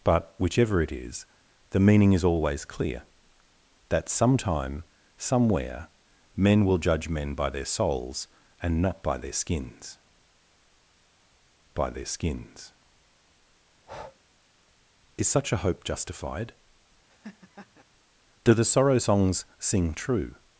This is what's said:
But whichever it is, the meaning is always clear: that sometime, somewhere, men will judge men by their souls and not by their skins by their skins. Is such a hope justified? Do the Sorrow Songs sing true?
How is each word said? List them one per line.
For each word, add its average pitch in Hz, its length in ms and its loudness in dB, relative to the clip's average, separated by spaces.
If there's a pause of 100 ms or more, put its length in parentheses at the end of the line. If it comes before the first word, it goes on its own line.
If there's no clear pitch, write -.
But 85 340 2
whichever 101 440 2
it 76 100 -2
is, 62 340 -12 (440)
the 98 100 0
meaning 101 340 8
is 87 100 2
always 78 420 0
clear: - 380 -6 (880)
that 82 200 -2
sometime, 82 760 0 (320)
somewhere, 80 720 -2 (460)
men 101 300 4
will 95 140 4
judge 80 280 0
men 73 280 -4
by 69 160 -2
their 67 160 -8
souls 65 600 -4 (340)
and 82 200 0
not 92 220 -2
by 67 140 -2
their 65 160 -12
skins - 680 -8 (1800)
by 67 140 -2
their 65 160 -10
skins. - 680 -8 (2500)
Is 104 100 -2
such - 240 -2
a 92 100 -2
hope 90 220 -2
justified? 78 680 -10 (1900)
Do 117 100 6
the 110 120 4
Sorrow 135 320 2
Songs 98 500 2 (120)
sing 87 360 -2
true? 78 400 -4 (260)